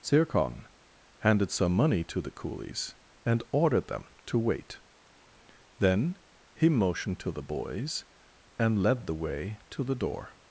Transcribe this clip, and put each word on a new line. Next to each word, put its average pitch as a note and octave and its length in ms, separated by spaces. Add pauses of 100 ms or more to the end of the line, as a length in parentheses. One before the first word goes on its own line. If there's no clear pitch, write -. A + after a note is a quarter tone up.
Zircon E2+ 640 (520)
handed G#2 320
some F2+ 240
money A2 300
to - 160
the D2 100
coolies - 640 (280)
and A#2 280
ordered C#3+ 360
them - 180 (200)
to - 140
wait. - 400 (960)
Then G2+ 400 (360)
he D#3+ 160
motioned G2 500
to F#2 120
the D2+ 120
boys D2+ 640 (540)
and A2 220
led A2+ 240
the D#2+ 100
way D#2+ 440 (100)
to - 140
the C3 120
door. F#2+ 360 (180)